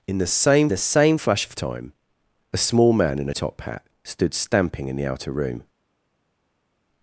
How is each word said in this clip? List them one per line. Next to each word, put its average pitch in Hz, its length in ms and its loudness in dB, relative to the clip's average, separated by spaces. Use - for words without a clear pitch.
In 98 100 -4
the 92 100 0
same 147 420 4
the 95 100 0
same 156 400 2
flash 107 280 -2
of - 120 -14
time 62 380 -8
a - 60 -4
small 117 340 6
man 80 260 2
in 69 100 -4
a 71 60 -6
top - 300 -6
hat 55 220 -12
stood - 300 -2
stamping 87 540 -2
in 67 80 -6
the 69 100 -4
outer 69 260 -8
room. 65 320 -6